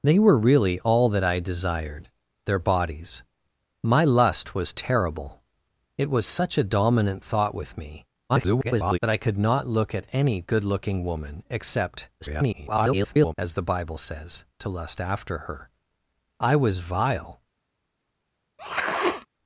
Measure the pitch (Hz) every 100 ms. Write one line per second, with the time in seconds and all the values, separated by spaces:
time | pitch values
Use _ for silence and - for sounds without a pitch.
0 | 139 180 214 131 113 139 98 90 113 117
1 | 120 101 92 90 87 87 92 82 78 73
2 | - _ _ _ - 98 92 92 87 78
3 | 85 - _ _ _ _ _ _ 113 127
4 | 160 120 117 80 - 98 85 - - 127
5 | 87 76 71 - _ _ _ _ _ -
6 | 143 127 104 - 180 - 101 104 110 120
7 | 101 95 - 110 104 107 73 - 76 76
8 | _ _ _ 127 95 120 117 120 92 107
9 | 113 110 113 101 107 135 131 110 107 98
10 | - 135 143 95 - 110 98 98 - 98
11 | 87 82 73 78 - 120 - 117 90 -
12 | - _ - 76 135 - 73 110 110 98
13 | 101 151 110 78 90 98 87 90 82 80
14 | - 76 78 - - _ 110 90 82 -
15 | 90 101 - 82 - 73 - _ _ _
16 | _ _ _ _ 120 147 120 92 82 90
17 | 127 107 - - _ _ _ _ _ _
18 | _ _ _ _ _ _ - - - -
19 | 359 - - _